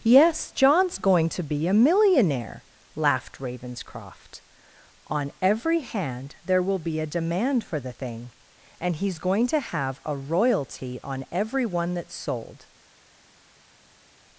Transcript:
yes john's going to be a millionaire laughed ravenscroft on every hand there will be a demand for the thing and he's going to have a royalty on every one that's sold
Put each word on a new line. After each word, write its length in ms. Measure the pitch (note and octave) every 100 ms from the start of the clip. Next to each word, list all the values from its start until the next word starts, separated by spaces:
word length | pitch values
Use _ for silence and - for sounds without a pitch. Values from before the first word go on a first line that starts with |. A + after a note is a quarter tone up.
yes 480 | A3+ B3+ E4 - -
john's 460 | - C4+ D#4+ F#4 -
going 320 | G3 F3+ D#3+
to 140 | -
be 240 | D3 D3 E3+
a 80 |
millionaire 880 | G3+ C4 F#4+ G#4 F4 F3+ C3 A#2 - - - _
laughed 420 | - D3+ C3 - -
ravenscroft 1040 | C3 B2 B2 B2 - A#2 G2+ - - - - - - - - - -
on 240 | D3+ C#3 -
every 380 | F#3 A3 E4 E4
hand 560 | B3 G#3+ D3 B2 C#3 -
there 200 | - F#3
will 160 | F#3 F#3+
be 200 | D#3+ D#3
a 60 |
demand 580 | D#3 E3+ E3 E3+ B3+ C4
for 160 | - D3+
the 140 | B2
thing 400 | - B2+ A2+ A#2+ - _ - - -
and 140 | F3+
he's 240 | D#3 G3 E3+
going 300 | F3+ G3 B3
to 100 | D4+
have 420 | - D#3+ C3+ C3+ -
a 100 | C#3+
royalty 840 | C#3 E3 A#3+ F#3+ C3+ - B2+ B2+
on 240 | - C3+ C3
every 340 | F3 A3 C4
one 280 | A#3 F3 E3+
that's 200 | F3+ E3
sold 540 | - - B2 - - - _ _ _ _ _ _ - _ _ _ _ _ _ _ _ _